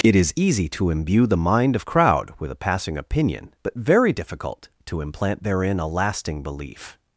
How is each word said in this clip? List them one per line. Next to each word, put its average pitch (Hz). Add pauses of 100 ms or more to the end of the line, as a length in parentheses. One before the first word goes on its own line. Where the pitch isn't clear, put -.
It 220
is 90
easy 135
to 90
imbue 87
the 101
mind 110
of 101
crowd 95
with 71
a 62
passing 92
opinion, 90
but -
very 165
difficult - (180)
to 82
implant 98
therein 95
a 80
lasting 87
belief. 71 (160)